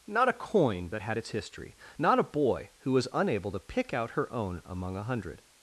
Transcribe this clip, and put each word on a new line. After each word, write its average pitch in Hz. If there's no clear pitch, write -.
Not 226
a 254
coin 104
but 104
had 110
its -
history, -
not 196
a 240
boy 113
who 131
was 131
unable 117
to 95
pick -
out 117
her 143
own 95
among 92
a 101
hundred. 101